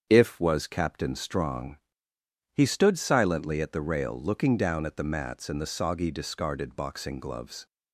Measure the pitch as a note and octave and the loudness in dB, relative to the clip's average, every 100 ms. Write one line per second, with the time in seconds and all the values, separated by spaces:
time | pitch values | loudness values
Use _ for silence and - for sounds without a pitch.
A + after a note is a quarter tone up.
0 | _ A2+ A#2 - E2+ D2+ - - D#2 - | _ 8 8 2 2 2 -2 -2 -4 -2
1 | C#2+ C2 - - D#2 B1+ C2+ D2 _ _ | -6 -6 -4 -2 -2 -4 -10 -14 _ _
2 | _ _ _ _ _ - C3+ - G3 F3+ | _ _ _ _ _ 0 2 4 2 2
3 | - C3+ G2 E2 D#2 D2+ D#2 E2 D2+ D2+ | 2 4 4 0 -2 -2 -2 -4 -2 -2
4 | B1+ A#1+ D2+ G#2 C3+ A2+ F#2+ D#2+ D#2 - | -2 -4 -4 0 2 2 0 0 -4 -4
5 | D2+ D#2 B1+ B1 - D2 D2+ - E2+ E2+ | -4 -4 -6 -10 -8 -6 -6 -4 -2 0
6 | E2+ D2 - - D#2+ C#2+ C2+ - C#2+ - | -4 -4 -10 -6 -6 -4 -8 -8 -10 -8
7 | - C2+ C2+ A#1+ B1 - - _ _ | -10 -8 -8 -10 -12 -16 -20 _ _